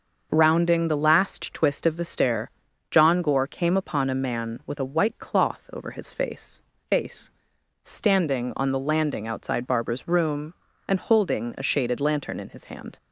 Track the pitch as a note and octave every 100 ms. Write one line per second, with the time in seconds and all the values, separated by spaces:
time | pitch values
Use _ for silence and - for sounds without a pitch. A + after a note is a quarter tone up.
0 | _ _ _ D#3+ D#3 E3 E3+ E3+ E3 D3+
1 | D3+ E3 G3 - - - D3 - E3 D#3+
2 | E3+ - C3 A2+ A#2+ _ _ _ _ E3
3 | D#3 F3+ D3+ C#3 C3+ - E3+ F#3+ - D3
4 | C3+ C3 C3 A#2+ A2+ A2+ - - C3 D3+
5 | G#3+ - - G3 C#3 - - - - -
6 | - - - - - - _ _ _ F#3
7 | - - - _ _ _ _ _ - -
8 | G3+ G3 D#3+ C3 B2 - C#3 C3+ C3+ D#3
9 | D#3 B2 A2 A2 - B2 B2 B2 A#2+ A#2+
10 | - F3 D#3+ D3 D3+ - _ _ - F#3+
11 | - A3 F3 A#2+ A#2+ - - D3 A#2+ A#2+
12 | D3 D3+ - F2+ G2 - - C#2 - -
13 | _